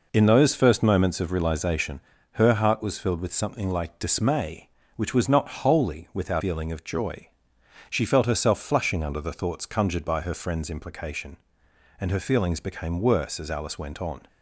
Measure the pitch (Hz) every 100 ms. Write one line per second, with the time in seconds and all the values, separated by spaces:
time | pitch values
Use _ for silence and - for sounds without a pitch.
0 | _ 110 107 117 147 - 131 110 110 98
1 | 92 - 85 90 82 78 90 80 - 69
2 | _ _ _ - 113 107 107 110 107 -
3 | 98 85 87 - 107 - 98 87 82 _
4 | - - 113 151 80 80 _ _ _ -
5 | 107 127 104 143 - - 131 160 101 76
6 | - 95 87 85 95 80 80 82 - 123
7 | 101 - - _ _ _ _ - - -
8 | 110 135 113 113 120 104 - 143 - 87
9 | 76 73 76 - 90 80 - - 98 82
10 | 80 80 87 80 - 82 80 78 92 -
11 | 80 73 71 73 _ _ _ _ _ _
12 | 92 95 - 131 90 82 95 - 82 87
13 | 117 98 71 - 76 76 76 - 76 78
14 | 87 67 _ _